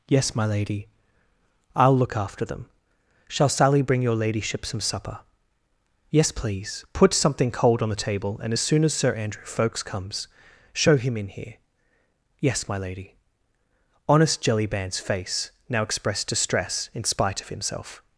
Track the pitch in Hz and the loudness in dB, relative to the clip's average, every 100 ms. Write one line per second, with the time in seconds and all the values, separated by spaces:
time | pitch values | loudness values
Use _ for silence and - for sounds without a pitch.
0 | _ 139 - 117 110 104 104 104 - _ | _ 2 2 -2 -2 0 -2 -6 -8 _
1 | _ _ _ _ _ _ _ - 131 131 | _ _ _ _ _ _ _ 4 6 6
2 | 127 110 95 - - - - _ _ _ | 2 -2 -6 -6 -8 -8 -12 _ _ _
3 | _ _ _ - 139 - 139 143 135 127 | _ _ _ 2 2 6 4 4 4 2
4 | 123 113 110 110 - - - 110 - 101 | 2 0 0 -2 -4 -8 -6 -6 -6 -6
5 | - 113 _ _ _ _ _ _ _ _ | -10 -12 _ _ _ _ _ _ _ _
6 | _ 151 151 - 110 98 101 - - - | _ 2 2 -2 -6 -6 -8 -12 -12 4
7 | 190 - 160 135 123 - 127 117 110 104 | 4 6 0 2 -2 4 4 4 0 -2
8 | - 101 101 107 113 113 - 151 156 - | -2 -2 -4 -6 -4 -2 2 2 2 2
9 | 131 107 107 - - - 117 - - 101 | 0 0 -6 -8 -8 -2 -2 -2 -8 -8
10 | 95 - - _ - _ _ - 175 143 | -8 -10 -12 _ -20 _ _ 0 4 4
11 | 127 113 98 - 110 - _ _ _ _ | 2 -4 -6 -10 -16 -18 _ _ _ _
12 | _ _ _ _ 143 110 - 98 95 95 | _ _ _ _ -2 -2 -4 -6 -6 -10
13 | 95 _ _ _ _ _ _ _ _ _ | -14 _ _ _ _ _ _ _ _ _
14 | - 151 156 - - 110 107 104 95 - | 4 6 6 2 0 2 0 -2 -4 -6
15 | - 98 90 - - _ _ 117 107 - | -4 -4 -2 -6 -6 _ _ -2 -2 -2
16 | 113 95 - 113 - 104 90 - - - | -2 -4 -4 -4 0 -2 -2 -6 -8 -6
17 | 104 - 101 95 - 110 - 85 - - | -4 0 -2 -2 -10 -8 -6 -8 -12 -18
18 | _ | _